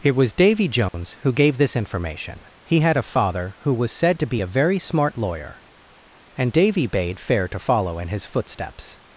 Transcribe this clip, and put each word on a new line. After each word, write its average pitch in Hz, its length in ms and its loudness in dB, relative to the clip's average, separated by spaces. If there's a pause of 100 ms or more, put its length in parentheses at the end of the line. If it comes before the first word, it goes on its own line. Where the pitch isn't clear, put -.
It 139 120 2
was 127 180 4
Davy 208 340 4
Jones 98 540 -2
who 135 100 2
gave 139 280 2
this 131 160 2
information. 85 640 -6 (240)
He 165 160 2
had 160 180 4
a 120 60 0
father 92 580 -2
who 143 120 0
was 117 180 0
said 170 260 2
to 156 80 0
be 113 160 -2
a 95 60 0
very 143 320 0
smart 147 400 0
lawyer; 85 440 -6 (760)
and 123 160 0
Davy 185 320 4
bade 92 340 -2
fair 98 300 0
to 95 100 -8
follow 95 400 0
in 85 120 -6
his 101 140 -4
footsteps. - 760 -8 (160)